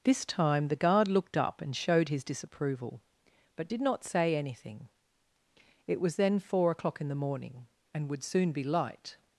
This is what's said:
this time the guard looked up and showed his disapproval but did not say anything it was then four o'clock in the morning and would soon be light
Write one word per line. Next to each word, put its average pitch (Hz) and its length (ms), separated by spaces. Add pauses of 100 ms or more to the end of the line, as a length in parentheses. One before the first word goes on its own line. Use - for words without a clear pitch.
this - 220
time 147 420
the 147 80
guard 196 320
looked 190 300
up - 240
and 143 140
showed 165 340
his 143 140
disapproval 127 760 (540)
but 165 140
did 233 140
not 269 220
say 165 320
anything 127 520 (1000)
it 175 120
was 170 160
then 196 240
four 180 320
o'clock - 300
in 147 80
the 143 60
morning 127 520 (260)
and 151 160
would 143 140
soon 185 280
be 139 120
light 147 540 (220)